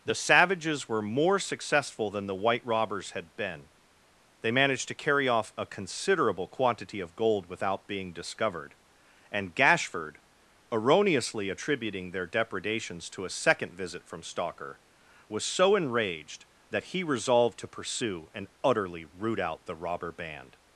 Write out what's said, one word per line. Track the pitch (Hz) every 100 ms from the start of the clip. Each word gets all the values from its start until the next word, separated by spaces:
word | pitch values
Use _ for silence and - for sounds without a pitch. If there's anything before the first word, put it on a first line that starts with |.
The | -
savages | 107 - 151 180 185 160 143 -
were | 110
more | 104 123 170 196
successful | - 139 - 147 - - 107
than | 101
the | 98 95
white | 110 120
robbers | 127 110 107 101 -
had | 98 82
been. | - 98 76 69 _ _ _ _ _ _ _
They | 113
managed | 123 139 131 -
to |
carry | 117 151 143 131
off | 117 104
a | - 101
considerable | - 92 - - 185 120 90 90
quantity | - 127 107 98 104
of | 87
gold | - 113 104
without | 85 90 101 98
being | - 101 92
discovered, | 82 - - 110 85 71 - _ _ _ _ _
and | 104 95
Gashford, | 82 139 170 - 90 78 - _ _ _ _ _
erroneously | 113 117 180 208 143 - 113 98
attributing | 90 - 139 110 95 90
their | 92
depredations | 90 113 113 98 98 110 - 87 -
to | -
a | 90
second | - 165 151 101
visit | 87 90 85
from | - 87
Stalker, | - - 85 - 71 69 _ _ _ - _
was | -
so | - - 190
enraged | 208 147 117 104 80 76 - - _ _
that | 107
he | - 185
resolved | 170 123 117 120 120 -
to | -
pursue | - - - 117 87 78
and | - 95 _
utterly | 143 113 92 85
root | 80 85 113 104
out | 87 80 -
the |
robber | 82 85 87 85
band. | 80 82 73 65 - _